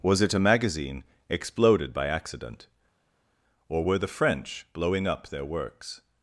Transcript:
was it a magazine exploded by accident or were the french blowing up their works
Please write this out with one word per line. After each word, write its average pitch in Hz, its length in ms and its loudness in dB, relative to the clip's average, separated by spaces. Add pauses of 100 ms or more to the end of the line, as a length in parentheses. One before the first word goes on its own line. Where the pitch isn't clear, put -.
was 95 160 4
it 101 140 2
a 104 60 2
magazine 85 640 0 (260)
exploded 87 640 2
by 67 140 -2
accident 62 580 -8 (1040)
or 80 140 0
were 92 160 2
the 95 180 -4
french - 560 -2
blowing 90 320 0
up 85 240 -4
their 69 160 -8
works 73 560 -8 (220)